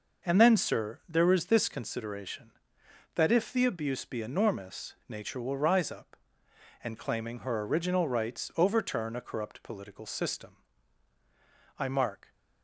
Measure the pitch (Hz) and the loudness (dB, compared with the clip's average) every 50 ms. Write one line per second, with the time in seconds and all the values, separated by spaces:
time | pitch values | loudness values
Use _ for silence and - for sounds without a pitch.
0 | _ _ _ _ _ 180 175 196 226 240 233 190 - - 135 113 110 107 123 - | _ _ _ _ _ 2 6 8 8 8 8 6 4 0 0 0 0 -4 -8 -12
1 | _ - 147 165 170 180 185 175 - - 226 220 - - - 135 113 - - 127 | _ -2 2 4 4 6 4 2 4 2 2 2 2 0 -6 -6 -8 -6 -6 -6
2 | 110 107 101 101 101 - - - 110 110 _ _ _ _ _ _ _ - - - | -4 -4 -6 -6 -8 -10 -12 -14 -14 -20 _ _ _ _ _ _ _ -20 -20 -20
3 | _ _ _ - 160 160 226 240 233 - - 254 254 254 190 165 156 139 135 - | _ _ _ 0 2 4 4 2 2 0 -2 0 0 0 0 -2 -2 -2 -2 -4
4 | - _ 135 117 107 113 135 175 220 220 160 104 95 92 - - - - - _ | -6 _ -6 -6 -4 -2 0 2 2 2 2 0 -8 -10 -12 -14 -14 -14 -18 _
5 | _ - 113 107 104 - - 131 120 127 139 135 147 165 185 190 170 - 104 98 | _ -10 -10 -8 -8 -8 -8 -6 -4 -4 -2 2 2 2 2 2 0 -2 -8 -12
6 | - _ - _ _ _ _ _ _ _ _ - - - - _ - 113 113 - | -14 _ -20 _ _ _ _ _ _ _ _ -20 -20 -20 -20 _ -8 -8 -8 -4
7 | - - 123 117 110 117 120 117 98 131 120 110 107 104 135 170 165 180 180 185 | -4 -2 -2 -2 -2 -6 -8 -6 -4 -4 -2 -2 0 0 0 0 0 2 2 2
8 | 175 139 123 117 110 117 - - - - _ - 170 196 196 226 - - - 123 | 2 2 0 0 0 -2 -4 -8 -12 -6 _ 2 2 4 4 0 -2 0 -4 -4
9 | 110 113 113 123 - - - 110 107 - - - _ - 113 98 101 101 - - | -4 -4 -6 -8 -8 -6 -6 -6 -6 -6 -8 -20 _ -10 -10 -10 -10 -14 -14 -14
10 | 110 - - - 180 156 - - - 101 98 _ _ _ _ _ _ _ _ _ | -12 -10 -6 -4 -4 -4 -4 -8 -12 -20 -20 _ _ _ _ _ _ _ _ _
11 | _ _ _ _ _ _ _ _ _ _ _ _ _ _ _ - 143 127 135 139 | _ _ _ _ _ _ _ _ _ _ _ _ _ _ _ -6 -4 -2 2 0
12 | 131 107 98 _ - _ _ _ _ _ _ _ | 0 0 -2 _ -20 _ _ _ _ _ _ _